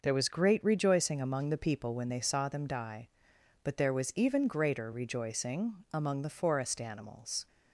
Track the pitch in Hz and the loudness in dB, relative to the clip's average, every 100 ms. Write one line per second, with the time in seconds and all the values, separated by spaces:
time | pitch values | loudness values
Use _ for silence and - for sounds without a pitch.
0 | 143 135 135 160 190 220 208 208 196 180 | 2 2 0 4 4 6 4 4 6 4
1 | - 147 131 135 147 151 165 139 120 120 | 2 -2 -2 -2 -2 0 0 0 -2 -4
2 | 123 123 - 143 139 147 143 131 113 110 | -4 -2 0 0 -2 -4 -4 -6 -6 -10
3 | 113 _ _ _ _ _ 143 - 139 131 | -14 _ _ _ _ _ -6 2 2 2
4 | 131 - 254 277 277 151 151 131 113 117 | 0 2 2 4 2 2 2 0 -4 -6
5 | 120 123 113 110 123 143 226 196 - 156 | -4 -2 -4 -4 -4 -2 -4 -6 -6 -2
6 | 147 139 147 - 175 147 123 - 117 107 | 0 -2 -4 0 2 2 0 -4 -6 -10
7 | 107 110 110 - - _ _ | -14 -16 -8 -8 -8 _ _